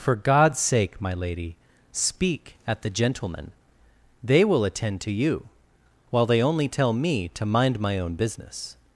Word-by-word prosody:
For 130 - +2
God's 135 +6 +5
sake, 105 -8 +1
my 95 -2 -4
lady, 85 -1 -7 0.3
speak 180 -6 -1
at 110 -2 -3
the 110 - -4
gentlemen; 115 -4 -3 0.7
they 140 - +6
will 190 - +3
attend 100 0 -4
to 105 - -5
you, 135 +8 -1 0.7
while 120 -1 +3
they 115 0 +4
only 150 +2 +1
tell 135 -2 +1
me 125 - -1
to 110 - -5
mind 115 +2 +2
my 100 -2 -2
own 85 -2 -5
business." 110 - -6
115 Hz, 160 wpm, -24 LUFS, 100-135 Hz, 0.7 s, they